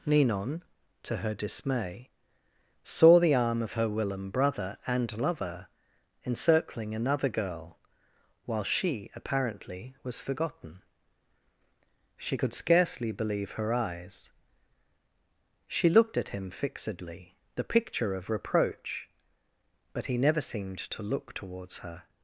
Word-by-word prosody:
Ninon, 145 - +2 0.4
to - - -3
her 110 0 -2
dismay, 115 0 -3 0.8
saw 170 +2 +10
the 160 -5 +5
arm 115 -1 +2
of 110 - -5
her 115 -1 +1
whilom 100 -2 -3
brother 130 -5 0
and 125 -2 0
lover 90 - -2 0.6
encircling 125 -4 +2
another 135 +5 +1
girl, 85 -7 -5 0.7
while 110 -2 -2
she, 130 - 0
apparently, 125 -3 -4
was 125 -2 -4
forgotten. 135 - -5 1.3
She - - -3
could - - -1
scarcely 170 -10 +3
believe 105 -3 -3
her 110 +1 -2
eyes. 95 -6 -4 1.4
She 170 - +3
looked 225 +5 +6
at - - 0
him 95 -2 -6
fixedly, 90 -8 -6 0.2
the - - -3
picture 120 - +1
of 95 +2 -7
reproach, 110 -3 -1 0.8
but - - -4
he 125 - -1
never 150 +5 +4
seemed 95 -7 -6
to 110 - -6
look 135 +7 -4
towards 90 -1 -8
her. 85 -2 -11
115 Hz, 120 wpm, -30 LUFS, 95-135 Hz, 1.4 s, saw